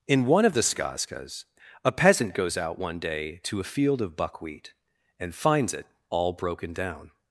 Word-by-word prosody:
In 135 -4 +4
one 170 - +6
of 230 - +5
the - - +2
Skazkas, - - -2 0.4
a - - +5
peasant 150 - +5
goes 85 - -1
out 80 +1 -4
one 90 -2 -5
day 80 -1 -5
to 105 - -4
a 95 - -6
field 140 -2 +1
of 90 -7 -6
buckwheat, 80 -2 -8 0.5
and 90 -1 -8
finds 150 - +2
it - - -11 0.2
all 85 +1 0
broken 85 -1 -6
down. 90 -3 -7
90 Hz, 180 wpm, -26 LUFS, 85-135 Hz, 0.5 s, one